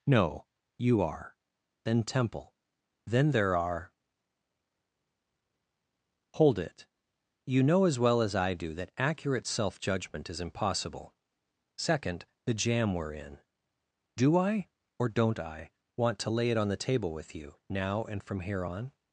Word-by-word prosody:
"No. 110 - +4 0.3
You 120 -2 +4
are. 85 -6 -3 0.5
Then 115 +1 +2
Temple. 115 0 -3 0.5
Then 125 +8 +4
there 100 -9 +3
are..." 85 0 -2 2.4
"Hold - - +6
it. - - -8 0.6
You 130 0 +3
know 175 +8 +6
as 155 -9 +2
well 120 -1 +5
as 110 -3 +1
I 90 -2 +1
do 85 -2 -7
that 90 +2 -8
accurate 140 -2 0
self 95 -5 -1
judgment 90 -6 -4
is 90 -2 -7
impossible. 85 - -3 0.6
Second, 85 -2 -1 0.2
the 120 - +1
jam 115 -2 +2
we're 80 -3 -5
in. 70 -2 -14 0.8
Do 140 +7 +6
I, 195 0 +1 0.3
or 120 - +1
don't 115 -1 +2
I, 80 -1 -9 0.3
want 120 -3 +1
to 110 - -2
lay 120 +1 +1
it 115 - +2
on 105 -2 +1
the 100 - -1
table 130 -6 -1
with 80 -1 -11
you, 70 -2 -13
now 95 +3 -2
and 105 -3 -8
from 100 - -6
here 95 0 -4
on? 105 +10 -7
105 Hz, 145 wpm, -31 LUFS, 90-120 Hz, 2.4 s, Hold